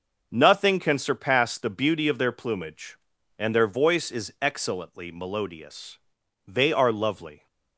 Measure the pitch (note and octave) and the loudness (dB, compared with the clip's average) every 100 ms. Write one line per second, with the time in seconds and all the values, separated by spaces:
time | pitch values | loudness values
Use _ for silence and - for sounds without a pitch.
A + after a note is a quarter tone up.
0 | _ _ _ A2+ D#3+ G3 G3+ F#3+ E3 C#3 | _ _ _ 4 6 6 4 2 0 0
1 | - B2+ - C3 A#2 - A#2 F#2+ C#3 D#3+ | 0 -4 2 2 2 -2 -8 -2 0 2
2 | D3 C3 B2+ - A#2+ G2+ D#2+ - - - | 0 0 -2 -2 -6 -6 -6 -14 -20 -20
3 | _ _ _ - G#2+ A2+ A2+ A#2 D#3 F3 | _ _ _ -6 0 2 2 2 2 2
4 | - A#2+ G2 _ C#3 - - F#2 D#2+ - | -2 -8 -10 _ -4 -4 -6 -6 -8 -14
5 | F2 E2+ F#2 G#2 G2 E2 D2 - - - | -14 -10 -8 -6 -6 -10 -18 -18 -20 -20
6 | _ _ _ _ - G2 C#3+ C#3+ B2+ G#2+ | _ _ _ _ -8 0 0 2 2 2
7 | G#2+ F#2 E2 D2 _ _ _ | -2 -4 -16 -20 _ _ _